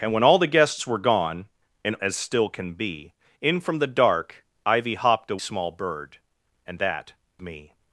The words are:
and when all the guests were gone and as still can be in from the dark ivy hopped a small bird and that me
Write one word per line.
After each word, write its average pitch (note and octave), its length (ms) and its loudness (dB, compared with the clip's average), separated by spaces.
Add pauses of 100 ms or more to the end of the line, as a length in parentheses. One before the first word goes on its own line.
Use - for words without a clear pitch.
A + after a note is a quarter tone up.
and A2 100 -2
when A2 120 2
all E3 160 8
the F3 80 2
guests D3+ 380 2
were A#2+ 120 -2
gone F#2+ 480 0 (400)
and G#2+ 160 -2
as G2 160 -4
still A2+ 320 -2
can F2+ 240 -10
be E2+ 400 -10 (280)
in E3+ 200 -2
from E3+ 180 -4
the C#3+ 80 0
dark A#2+ 580 0 (220)
ivy A#2 280 0
hopped A2+ 360 0
a G2+ 60 -2
small F#2 340 -6
bird E2 480 -8 (460)
and F2+ 140 -12
that F2+ 340 -6 (280)
me D#2 320 -14 (200)